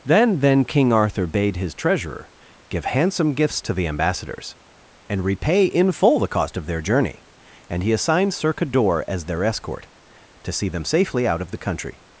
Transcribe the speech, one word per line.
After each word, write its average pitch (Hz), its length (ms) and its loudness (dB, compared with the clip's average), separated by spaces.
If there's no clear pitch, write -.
Then 202 360 4
then 135 260 4
King 131 260 4
Arthur 107 360 2
bade 101 300 0
his 87 180 -4
treasurer 120 560 -4
give 85 160 -4
handsome 156 480 0
gifts 147 280 -2
to - 120 -4
the 87 120 0
ambassadors, 78 680 -4
and 95 160 -2
repay 156 400 2
in 180 260 2
full 226 280 4
the 104 80 0
cost 78 280 -2
of 78 120 -6
their 82 140 -4
journey, 101 440 0
and 90 140 -4
he 107 80 0
assigned 170 420 0
Sir 156 200 -2
Cador 117 560 0
as 90 160 -4
their 85 180 -4
escort - 460 -6
to 90 100 -6
see 101 160 -4
them 80 160 -6
safely 135 420 0
out 85 140 0
of 82 100 -8
the - 60 -8
country. - 440 -8